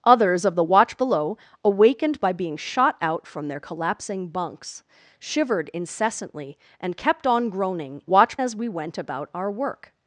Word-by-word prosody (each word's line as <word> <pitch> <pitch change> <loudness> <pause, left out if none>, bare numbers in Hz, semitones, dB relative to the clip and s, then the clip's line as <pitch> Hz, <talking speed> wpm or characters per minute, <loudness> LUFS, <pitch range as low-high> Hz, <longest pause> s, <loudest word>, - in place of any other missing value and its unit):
Others, 210 -7 +6
of 190 -3 +2
the 175 - +4
watch 190 +7 +5
below, 220 -7 0 0.3
awakened 230 +9 +4
by 190 -2 +1
being 175 -5 -6
shot 255 +10 +2
out 165 0 -2
from 150 -1 -9
their 145 0 -7
collapsing 175 +4 -5
bunks, 175 0 -8 0.4
shivered 260 - -1
incessantly, 170 -4 -5 0.2
and 180 -1 -6
kept 320 -1 0
on 240 -1 +3
groaning 180 -8 -5
watch 195 +9 +5
as 250 -4 -2
we 235 +2 -5
went 165 -6 -7
about 145 - -7
our 185 +3 -4
work. 265 +7 -6
190 Hz, 160 wpm, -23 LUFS, 165-235 Hz, 0.4 s, Others